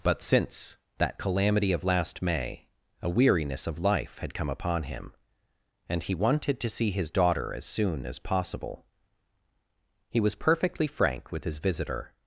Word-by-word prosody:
But - - +2
since - - +3 0.2
that - - -1
calamity 100 +1 +2
of 85 - -1
last 90 -2 +1
May 80 -9 -2 0.4
a 90 - -2
weariness 85 - +3
of 80 0 -5
life 100 +3 0
had - - -7
come 75 - -3
upon 85 +4 -2
him, 65 -3 -9 0.7
and 85 -1 -2
he 95 +2 -2
wanted 135 - +1
to 120 - -1
see 110 0 +2
his 90 -5 -1
daughter 90 -3 +2
as - - -3
soon 85 - +2
as 65 +3 -3
possible. 90 +3 -4 1.2
He 115 - +1
was 105 -1 +2
perfectly 160 - +1
frank 80 - -1
with - - -6
his 75 -1 -3
visitor. 95 -3 -2
90 Hz, 160 wpm, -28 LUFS, 80-105 Hz, 1.2 s, since